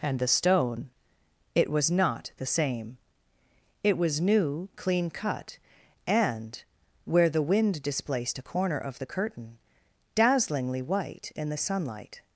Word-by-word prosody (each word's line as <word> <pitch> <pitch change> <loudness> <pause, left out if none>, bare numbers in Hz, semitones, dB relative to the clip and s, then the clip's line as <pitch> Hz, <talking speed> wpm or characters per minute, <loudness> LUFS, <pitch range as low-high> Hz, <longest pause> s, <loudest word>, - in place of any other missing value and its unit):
And 135 -4 -1
the 125 - 0
stone 130 -5 +3 0.6
it - - +3
was 150 +1 +2
not 185 +1 +1
the 130 - -6
same. 130 -6 -1 0.9
It 205 -2 +4
was 165 -3 +1
new, 185 -3 +2
clean 180 -2 0
cut, 210 +5 -5 0.5
and, 115 - 0 0.4
where 170 0 +5
the 160 0 +1
wind 190 0 +2
displaced 135 -3 -2
a - - -12
corner 180 +1 -1
of 135 -2 -8
the 135 - -5
curtain, 130 - -6 0.6
dazzlingly 155 - +3
white 190 +7 -4
in 150 -1 -4
the 150 - -4
sunlight. 145 - -4
155 Hz, 135 wpm, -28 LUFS, 130-190 Hz, 0.9 s, where